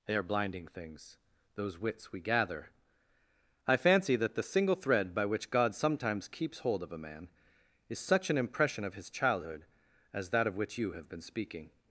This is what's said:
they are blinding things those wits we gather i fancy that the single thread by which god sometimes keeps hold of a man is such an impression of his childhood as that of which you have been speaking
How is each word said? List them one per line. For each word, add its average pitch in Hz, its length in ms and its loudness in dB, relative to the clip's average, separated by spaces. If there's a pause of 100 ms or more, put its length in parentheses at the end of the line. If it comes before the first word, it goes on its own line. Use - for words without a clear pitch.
they 107 100 -2
are 101 80 2
blinding 92 440 -2
things 80 500 -12 (380)
those 98 240 -4
wits 110 320 -4
we 98 80 -8
gather 90 500 0 (960)
i 131 100 6
fancy 180 380 6
that 110 200 0
the 110 80 -2
single 190 320 2
thread 104 380 2
by 104 120 2
which 104 240 -2
god 120 260 4
sometimes 123 520 0
keeps - 320 -6
hold 107 220 0
of 82 100 -8
a 85 60 -8
man 78 320 -10 (600)
is 120 100 -6
such 190 300 2
an 156 80 2
impression 123 460 0
of 98 100 -4
his 98 160 -12
childhood 80 560 -2 (480)
as 95 160 -4
that 113 180 4
of 95 80 0
which 101 220 -2
you 104 160 -2
have 80 160 -12
been 87 120 -10
speaking 82 500 -8 (180)